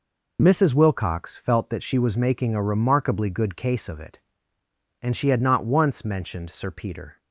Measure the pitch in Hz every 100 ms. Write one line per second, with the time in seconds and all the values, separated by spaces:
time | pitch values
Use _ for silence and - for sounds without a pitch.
0 | _ _ _ - 160 190 180 127 156 -
1 | 92 85 - - - 117 - 107 - 127
2 | 120 107 123 131 120 107 101 104 120 139
3 | - 101 104 90 107 - 127 123 - 78
4 | 78 - _ _ _ _ _ _ _ _
5 | 123 120 139 123 131 127 101 147 151 -
6 | 110 98 87 90 82 - 98 - 101 80
7 | 78 _ _